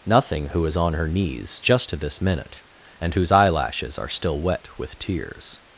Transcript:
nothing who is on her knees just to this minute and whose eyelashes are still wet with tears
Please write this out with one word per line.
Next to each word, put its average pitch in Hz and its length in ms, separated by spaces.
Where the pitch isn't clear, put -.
nothing 95 420
who 82 180
is 78 100
on 85 180
her 80 140
knees 80 520
just - 300
to - 80
this 73 240
minute 90 420
and 85 140
whose 92 160
eyelashes 87 640
are - 120
still 80 320
wet - 360
with - 220
tears - 640